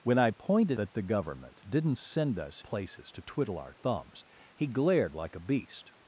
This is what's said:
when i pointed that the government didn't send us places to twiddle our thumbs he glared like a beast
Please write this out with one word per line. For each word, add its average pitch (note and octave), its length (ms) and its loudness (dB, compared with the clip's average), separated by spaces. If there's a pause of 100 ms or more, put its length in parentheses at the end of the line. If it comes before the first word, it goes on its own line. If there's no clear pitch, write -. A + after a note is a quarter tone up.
when A#2+ 140 4
i A#2+ 140 6
pointed F3+ 500 2
that G#2 180 -2
the A2+ 80 -2
government D#2+ 680 -4
didn't C#3+ 280 2
send C#3+ 420 -2
us C#2+ 260 -10
places - 540 -8
to - 100 -12
twiddle A#2 340 -4
our C2+ 180 -10
thumbs - 500 -6 (320)
he D#3 100 -2
glared C3+ 480 2
like D#2+ 220 -8
a D#2+ 40 -10
beast G#2 520 -6 (160)